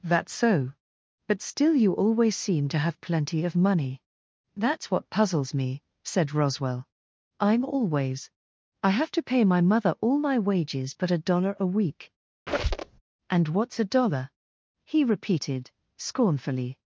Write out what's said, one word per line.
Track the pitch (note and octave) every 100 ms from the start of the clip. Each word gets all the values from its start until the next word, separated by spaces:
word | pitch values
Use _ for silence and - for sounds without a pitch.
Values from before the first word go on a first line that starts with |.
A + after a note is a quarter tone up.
"That's | E3+ E3+ F3+
so." | - A#3 F3 B2+ - _ _ _ _ -
"But | G3+
still | - - D4+
you | D4+ G#3
always | - G3+ A3+ A3+
seem | - - D#3+ C#3+
to | D#3
have | D#3+ -
plenty | - E3 D3 D#3+
of | E3+
money. | F3 F#3+ F3+ C3+ C3 _ _ _ _ _ G3+
That's | A3+ D#4 -
what | F3 -
puzzles | F#3+ G#3+ D#3+ C3
me," | C3+ B2+ C3+ _ _
said | - F#3+ D3
Roswell. | D3+ C#3+ B2+ C3 B2 - _ _ _ _ _
"I'm | G3+ A#3
always. | C4 C#4 G#3 D3+ C3+ C3 - _ _ _ _ _
I | G3
have | G3+ D#4+
to | -
pay | - B3+
my | G#3 F3+
mother | F3 A3 F#3+ -
all | A3+ C#4+
my | D4 B3+
wages | G3 F#3+ D#3 C3+ C3
but | - F3+
a | F3
dollar | F3 F3+ F#3+ G3+
a |
week. | F#3 G3 F#3 - - _ _ _ - D4 - - - _ _ _ _
And | F3 D#3
what's | F3 A#3 -
a |
dollar?" | G#3 C4 A#3+ A2+ C3 _ _ _ _ _
he | _ D#4
repeated, | B3+ G3+ - E3+ - C3 B2+ _ _ _
scornfully. | - - A3 C#3+ - C3 B2 C3+ _